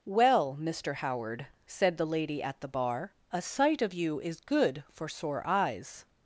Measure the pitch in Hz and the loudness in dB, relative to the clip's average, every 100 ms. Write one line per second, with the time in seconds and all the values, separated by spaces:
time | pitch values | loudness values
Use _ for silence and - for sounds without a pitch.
0 | - 196 247 240 139 143 160 160 - 139 | -2 4 6 6 2 -2 -4 -4 -4 -2
1 | 143 127 113 120 123 _ _ - 190 165 | -2 -2 -4 -8 -10 _ _ 2 2 2
2 | 160 160 156 147 139 - 139 131 123 120 | 0 0 -2 -4 -4 -6 -6 -2 0 -2
3 | 190 _ _ 175 - - 285 311 214 175 | -6 _ _ -6 -6 2 2 4 -2 0
4 | 165 151 170 160 - 302 175 143 - - | -2 -2 -4 -8 -2 2 2 0 -14 -10
5 | 208 - - 190 - 196 165 101 131 - | -8 -4 -4 -2 0 2 2 -2 -10 -16
6 | - _ | -20 _